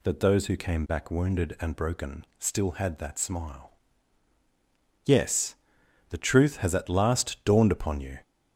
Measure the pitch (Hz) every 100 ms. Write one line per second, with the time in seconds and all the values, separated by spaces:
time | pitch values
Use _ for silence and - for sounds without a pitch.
0 | 104 85 95 101 - 92 - 82 78 78
1 | - 80 90 92 78 - 82 73 80 82
2 | 71 73 - _ - - 98 80 95 78
3 | 76 - - 90 78 65 - _ _ _
4 | _ _ _ _ _ _ _ _ _ _
5 | - 131 - - - - _ _ _ _
6 | _ - - 131 147 - 92 90 - 90
7 | 107 123 - - - 107 110 82 - 73
8 | 67 65 _ _ _